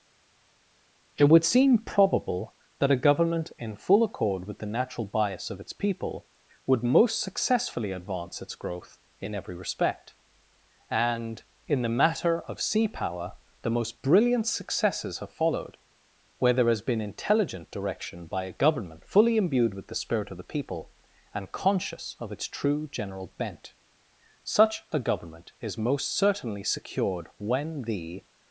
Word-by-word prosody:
It 145 - +7
would 165 +3 +9
seem 250 +5 +6
probable 195 - +1 0.2
that 140 0 +3
a 140 - +6
government 165 +4 +3
in 110 -3 -7
full 195 - +5
accord 100 - -1
with 105 - -9
the 105 - -7
natural 120 0 -3
bias 100 -2 -1
of 95 - -7
its 100 - -9
people 200 -2 -3 0.4
would 130 -3 +3
most 130 - +5
successfully 190 - 0
advance 90 -1 -6
its - - -8
growth 90 0 -9 0.2
in 105 +2 -7
every 95 -3 -6
respect; 90 +1 -2 0.8
and, 115 -1 -1 0.2
in 145 -4 +1
the 115 - -1
matter 165 +7 +2
of - - -9
sea 220 +1 +3
power, 90 - -6 0.2
the 115 - -1
most 115 0 -2
brilliant 220 - +5
successes 230 - 0
have - - -10
followed - - -1 0.6
where 125 -1 +4
there 125 -1 +3
has 110 -3 +2
been 115 -4 0
intelligent 105 - -1
direction 85 -1 -6
by 95 +2 -3
a 95 - -8
government 105 - 0
fully 225 +2 +5
imbued 130 - +2
with 95 0 -10
the - - -10
spirit - - -2
of - - -9
the - - -10
people - - -6 0.4
and 100 -2 -6
conscious 195 -1 -1
of - - -8
its - - -4
true 145 +2 -1
general 95 -7 -7
bent. - - -7 0.7
Such 220 +1 +4
a 155 - +2
government 85 -8 -4
is - - -6
most 130 +5 0
certainly 190 - +1
secured 90 -4 -2
when 135 +6 -2
the 95 -5 -5
120 Hz, 150 wpm, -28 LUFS, -, 0.8 s, would